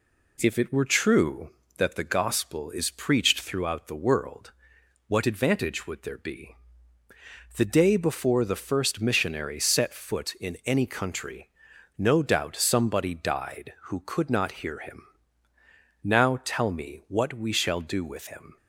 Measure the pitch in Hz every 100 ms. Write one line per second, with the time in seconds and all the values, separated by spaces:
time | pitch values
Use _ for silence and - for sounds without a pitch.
0 | _ _ _ - 113 - 120 135 135 -
1 | 208 220 78 67 80 _ _ - 92 -
2 | 78 95 107 - - 80 76 85 - -
3 | - 139 - - - 92 85 82 - 78
4 | 101 117 - - - _ _ _ _ _
5 | _ 107 120 104 131 202 82 - - 76
6 | - 67 80 65 - - - - _ _
7 | _ - - - - - 107 156 180 208
8 | 165 - 131 123 110 95 - 139 135 -
9 | 113 120 85 78 73 76 - - 120 -
10 | - 92 - - 92 85 - 135 123 -
11 | 95 - - - - _ - - _ -
12 | 98 156 139 87 73 - - 123 117 101
13 | 92 82 85 69 65 - - - - 92
14 | - - 147 117 95 - 85 73 - -
15 | - _ _ _ _ _ _ _ _ _
16 | 98 110 127 127 - - 113 82 71 73
17 | _ 98 139 127 110 104 - 87 80 98
18 | 82 71 - - - -